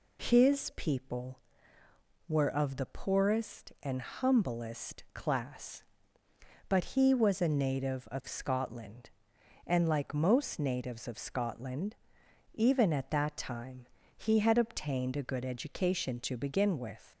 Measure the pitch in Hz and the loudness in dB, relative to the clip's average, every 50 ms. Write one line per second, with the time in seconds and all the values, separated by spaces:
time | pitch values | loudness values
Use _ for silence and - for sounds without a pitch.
0 | _ _ _ - - - 240 240 247 277 285 277 - - - - - 160 139 127 | _ _ _ -8 0 6 8 8 8 8 4 2 -4 -10 -8 -4 -2 0 -2 -2
1 | - - 123 123 123 127 127 _ _ _ _ _ _ - - - - - _ _ | -2 -6 -8 -6 -6 -8 -12 _ _ _ _ _ _ -20 -20 -20 -20 -20 _ _
2 | _ _ _ _ _ - 156 156 147 135 - 143 151 135 135 127 135 - - - | _ _ _ _ _ -2 2 2 2 2 2 0 -2 0 -2 -4 -6 -6 -6 -6
3 | - 196 190 196 196 202 214 226 226 - - - - - - _ - 139 131 131 | -2 0 2 4 4 4 2 0 -2 -6 -14 -18 -20 -20 -20 _ -4 -4 -4 -4
4 | 127 - - - - 262 269 240 185 131 117 117 120 113 117 - - - - - | -6 -8 -6 0 2 4 4 4 4 2 -4 -4 -6 -8 -8 -10 -10 -12 -14 -16
5 | - - _ - - 160 139 123 117 135 143 - - - - - - _ _ _ | -18 -16 _ -6 -2 0 0 0 -2 -6 -12 -16 -16 -16 -16 -18 -20 _ _ _
6 | _ _ _ _ _ _ _ _ - - - - - - 196 185 - - - 262 | _ _ _ _ _ _ _ _ -20 -20 -20 -20 -4 0 0 0 0 0 2 4
7 | 262 269 269 247 226 208 185 - 180 160 151 143 139 131 135 135 127 135 131 131 | 4 4 4 4 4 2 2 2 0 2 2 2 2 0 0 -2 -2 -2 -4 -4
8 | - - 120 135 _ - - - - - 131 127 131 - - 120 110 - - - | -6 -6 -8 -8 _ -8 -12 -8 -4 -2 -2 -2 -2 -4 -6 -12 -12 -12 -16 -18
9 | - - - _ _ _ _ _ _ - - - - - 175 175 170 160 156 147 | -20 -20 -20 _ _ _ _ _ _ -20 -20 -20 -4 0 2 2 2 2 2 0
10 | 139 - - 147 156 180 226 285 - - - - 147 131 127 127 123 127 120 110 | 0 -2 -2 0 4 4 4 2 2 -4 -6 -2 -2 -2 -2 -2 -4 -6 -8 -8
11 | - 127 107 - - - - 127 120 117 - - 127 131 127 139 185 208 - _ | -8 -10 -8 -8 -12 -6 -4 -4 -4 -4 -6 -8 -8 -6 -4 -4 -4 -6 -8 _
12 | _ _ _ _ _ _ _ _ _ - - - 220 247 269 269 220 175 156 139 | _ _ _ _ _ _ _ _ _ -18 -2 2 2 4 6 4 4 4 4 0
13 | - - - 147 147 151 - - - - 123 117 120 131 131 131 123 _ - _ | -2 0 0 0 0 -2 -4 -8 -8 -8 -6 -8 -8 -10 -12 -14 -16 _ -20 _
14 | _ _ _ - - - 220 220 202 226 226 240 226 - - - - 147 135 127 | _ _ _ -6 0 2 4 4 6 4 4 4 2 0 -4 -8 -4 -2 -2 0
15 | 127 127 127 147 131 - 135 127 123 127 127 123 - 151 - - 185 180 185 - | -2 -2 -2 -4 -4 -4 -4 -4 -4 -6 -6 -6 -8 -10 -4 0 0 0 0 0
16 | - 139 120 120 - - 127 120 139 139 139 196 202 208 180 123 123 110 110 - | -4 -4 -6 -6 -4 -6 -4 -4 -4 -2 0 0 0 2 0 -2 -4 -8 -10 -14
17 | - - - - | -18 -20 -20 -20